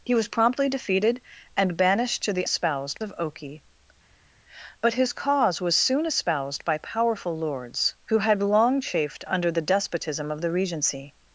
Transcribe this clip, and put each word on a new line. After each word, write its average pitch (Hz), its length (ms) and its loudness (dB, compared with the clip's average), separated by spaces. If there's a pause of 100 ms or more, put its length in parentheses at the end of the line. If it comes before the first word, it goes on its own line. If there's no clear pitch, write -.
He 247 120 0
was 226 140 2
promptly 247 400 2
defeated, 233 520 0 (340)
and 180 220 2
banished 196 460 2
to 202 100 -2
the 180 140 -2
espoused 143 600 -2
of 208 160 -8
Oki; 151 460 -8 (1160)
but 226 140 2
his 247 180 2
cause 269 480 2
was 175 140 0
soon 294 320 0
espoused 143 580 -4
by 156 140 0
powerful 220 580 -2
lords, 135 560 -4 (120)
who 220 140 2
had 202 220 2
long 220 380 4
chafed 156 480 -2
under 175 240 2
the 160 160 0
despotism 160 640 -2
of 151 80 -6
the 165 120 0
regency. 156 640 -2 (200)